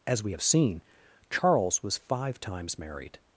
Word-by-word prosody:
As 125 -4 0
we 105 -2 -5
have 95 - -8
seen, 125 - +4 0.5
Charles 165 - +3
was 100 -1 -2
five 130 -1 -5
times 90 -4 -7
married. 75 -4 -13
105 Hz, 160 wpm, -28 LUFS, 85-130 Hz, 0.5 s, seen